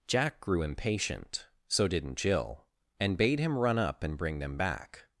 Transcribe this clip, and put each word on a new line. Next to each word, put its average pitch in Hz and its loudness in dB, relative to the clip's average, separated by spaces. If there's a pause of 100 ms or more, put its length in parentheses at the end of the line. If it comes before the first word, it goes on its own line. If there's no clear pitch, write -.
Jack 135 0
grew 87 2
impatient, - -4 (200)
so 101 2
didn't 71 -2
Jill, 67 0 (340)
and 98 0
bade 127 4
him 151 0
run 120 2
up 82 0
and 78 -4
bring 78 -2
them 71 -6
back. - -4 (160)